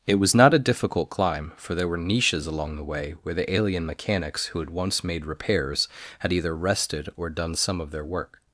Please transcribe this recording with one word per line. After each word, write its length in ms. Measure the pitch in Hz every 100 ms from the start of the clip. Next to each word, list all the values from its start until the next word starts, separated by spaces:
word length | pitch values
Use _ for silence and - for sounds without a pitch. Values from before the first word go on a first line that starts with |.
| -
It 80 |
was 200 | 101 98
not 200 | - 139
a 60 | 160
difficult 500 | 123 120 104 - 76
climb, 420 | - 92 73 80 -
for 180 | -
there 120 | 87 90
were 100 | 85
niches 500 | 85 117 123 80 76
along 300 | 78 76 76
the 60 |
way 320 | 76 73 71 80
where 120 | 85
the 160 | 85 -
alien 320 | 98 104 90
mechanics 600 | 82 78 - 98 78 - -
who 120 | 85
had 100 | 76
once 340 | 85 92 -
made 220 | 90 82
repairs 640 | 76 78 - 98 69 73 - - - -
had 120 | 92
either 240 | 87 82
rested 540 | 82 90 101 - 76 73 -
or 120 | 85
done 260 | 78 85
some 260 | 80 - 92
of 100 | 76
their 140 | 78
work. 360 | 76 87 - - _